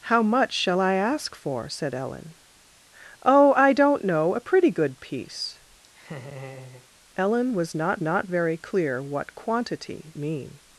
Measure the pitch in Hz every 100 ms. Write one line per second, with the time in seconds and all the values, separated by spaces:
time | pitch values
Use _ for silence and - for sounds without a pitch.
0 | - 233 214 240 233 - - 180 190 190
1 | 208 302 - - 156 123 139 - 147 131
2 | 131 131 160 - _ _ _ _ _ -
3 | - - - 277 285 - 277 269 285 285
4 | 190 160 160 220 - 381 349 175 143 131
5 | - 135 - - - - - - _ -
6 | - 147 131 139 135 131 131 127 _ _
7 | _ - 190 240 254 202 165 156 165 202
8 | 156 185 190 175 170 160 - 196 151 127
9 | 139 143 - - - 226 240 160 - -
10 | 151 151 147 156 131 143 _